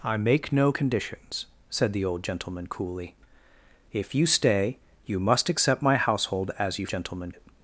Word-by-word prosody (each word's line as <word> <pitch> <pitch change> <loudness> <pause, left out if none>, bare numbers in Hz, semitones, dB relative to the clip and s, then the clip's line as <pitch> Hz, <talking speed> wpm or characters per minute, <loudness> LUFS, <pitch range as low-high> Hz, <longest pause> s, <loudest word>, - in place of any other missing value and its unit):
"I 110 0 -1
make 120 +8 +2
no 140 0 +5
conditions," 135 -3 -2 0.2
said 100 - +1
the 100 -2 -2
old 90 -1 -3
gentleman 90 -1 -6
coolly. 90 -2 -8 0.8
"If 100 +4 -5
you 160 +5 +4
stay, 105 -6 +4 0.3
you 100 -4 -3
must 120 - +3
accept 145 -6 +3
my 135 0 +5
household 100 -5 0
as 100 -2 -2
you 95 - -4
gentleman 90 -1 -6
it." - - -20
100 Hz, 165 wpm, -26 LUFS, 90-130 Hz, 0.8 s, no